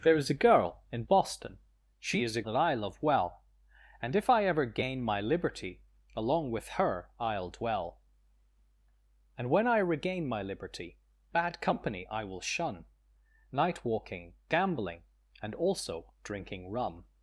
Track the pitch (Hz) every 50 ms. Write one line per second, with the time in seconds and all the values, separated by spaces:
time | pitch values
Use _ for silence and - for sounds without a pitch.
0 | - 160 160 156 139 - 139 139 - 240 214 135 98 85 - - - _ - 117
1 | 113 - 190 190 - - - - - - 95 - - _ _ _ _ _ _ _
2 | - - - 101 120 113 107 117 104 110 107 131 165 170 143 113 104 98 - -
3 | - 151 139 113 90 87 - - _ _ _ _ _ _ _ - - - - -
4 | - 120 139 208 - - 247 220 202 190 165 156 139 117 107 - 131 131 131 131
5 | 120 110 104 101 101 110 151 175 - 147 - - - 92 90 - - _ _ _
6 | _ _ - 113 110 117 151 170 156 127 113 107 - - - - 190 156 98 87
7 | - - _ - 120 113 107 98 90 90 - - 117 113 110 98 87 85 - _
8 | _ _ _ _ _ _ _ _ _ _ _ _ _ _ _ _ _ _ _ _
9 | _ _ _ _ _ _ _ - 123 123 143 196 226 247 233 214 190 175 165 143
10 | - 185 185 180 160 131 120 104 98 98 98 - 95 92 - - 90 85 - _
11 | _ _ _ _ _ _ - 170 170 175 165 - - 180 175 - - 143 104 90
12 | 92 - 104 110 110 95 95 90 - - - - 170 151 101 85 82 - _ _
13 | _ _ _ _ _ _ _ _ _ _ - 135 156 180 170 - - 123 113 107
14 | - - 101 90 85 87 - _ _ _ 156 165 190 196 170 127 104 85 85 87
15 | - _ _ _ _ _ _ - - 107 107 - 165 190 185 - - - 87 82
16 | - - _ _ _ - 101 98 92 - 104 92 90 92 104 123 123 95 85 85
17 | 85 _ _ _